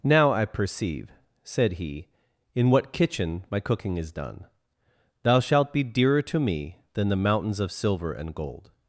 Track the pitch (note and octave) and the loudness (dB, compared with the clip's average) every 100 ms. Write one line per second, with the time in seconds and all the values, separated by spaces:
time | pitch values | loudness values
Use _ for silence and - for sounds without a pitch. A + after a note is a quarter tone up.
0 | C#3 D#3 D3 A2 G#2+ - G2 - G2+ C#2+ | 4 4 6 2 -2 -2 -4 -4 -6 -6
1 | - - _ _ - - A2+ E2+ E2 C#2+ | -12 -20 _ _ -8 0 0 0 -8 -10
2 | - _ _ _ _ B2 B2 C3 - - | -16 _ _ _ _ 2 4 4 2 -2
3 | E3+ - E2+ F2 - G2+ - A2+ G2 F2 | -2 0 -4 -4 -4 -6 -2 -4 -2 -4
4 | D#2+ D#2 C2+ G#1 F2+ _ _ _ _ _ | -6 -8 -12 -12 -20 _ _ _ _ _
5 | _ _ A#2 B2+ - C#3+ C#3 C#3+ B2+ A2+ | _ _ 2 2 4 2 2 -2 -2 2
6 | C3 C#3+ - E3 B2+ D#2 D2 - _ - | 4 2 0 0 0 -2 -6 -14 _ -2
7 | G2+ F#2+ G2+ G#2+ G2 G2+ F#2+ - G#2+ F#2 | 0 2 2 2 0 -2 -4 -2 -2 -2
8 | E2+ C#2 D#2+ D#2 D2 A#1+ - _ | -4 -6 -8 -8 -8 -10 -20 _